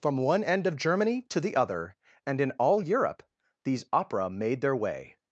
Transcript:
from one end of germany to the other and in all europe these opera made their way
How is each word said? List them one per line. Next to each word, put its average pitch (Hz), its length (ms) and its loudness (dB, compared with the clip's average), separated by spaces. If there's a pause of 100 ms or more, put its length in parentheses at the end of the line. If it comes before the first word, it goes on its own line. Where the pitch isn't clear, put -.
from 139 160 0
one 151 260 2
end 185 240 0
of 175 80 0
germany 208 540 0
to 175 100 -2
the 127 160 -4
other 95 400 -2 (300)
and 139 160 -2
in 135 160 2
all 175 240 4
europe 190 440 -2 (400)
these 131 280 -2
opera 107 380 0
made 110 320 -2
their 135 140 2
way 78 420 -4 (140)